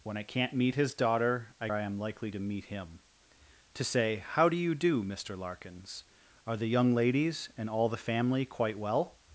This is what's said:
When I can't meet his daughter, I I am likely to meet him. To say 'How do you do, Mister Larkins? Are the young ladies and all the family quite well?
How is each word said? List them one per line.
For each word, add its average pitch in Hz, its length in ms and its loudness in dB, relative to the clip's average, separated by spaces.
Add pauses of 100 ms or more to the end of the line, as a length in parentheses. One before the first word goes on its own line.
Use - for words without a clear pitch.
When 104 140 -6
I 107 60 -4
can't 127 320 0
meet 127 180 4
his 135 220 0
daughter, 117 540 2 (100)
I 113 120 -4
I 104 100 0
am 101 180 -4
likely 107 320 -6
to 101 80 -8
meet 101 260 -4
him. 90 340 -12 (760)
To 117 100 -4
say 110 360 0
'How 160 280 4
do 170 80 2
you 170 180 0
do, 147 260 2
Mister 98 360 -6
Larkins? 90 680 -12 (420)
Are 113 120 -2
the 113 100 -2
young 123 260 6
ladies 131 640 2
and 113 140 -6
all 113 180 2
the 113 80 0
family 123 480 0
quite 110 340 -2
well? 113 380 -2 (180)